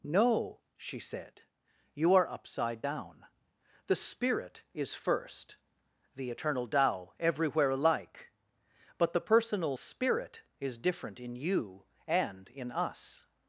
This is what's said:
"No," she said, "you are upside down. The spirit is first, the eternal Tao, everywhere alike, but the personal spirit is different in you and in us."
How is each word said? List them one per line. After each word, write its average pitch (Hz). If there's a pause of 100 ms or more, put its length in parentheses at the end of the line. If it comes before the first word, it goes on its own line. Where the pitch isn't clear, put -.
"No," 165 (160)
she -
said, - (500)
"you 170
are 180
upside 117
down. 123 (600)
The 185
spirit - (100)
is 143
first, - (580)
the 131
eternal 123
Tao, 113
everywhere 151
alike, 135 (680)
but 165
the 165
personal 190
spirit 160 (160)
is 127
different 123
in 123
you 127 (240)
and 110
in 123
us." - (220)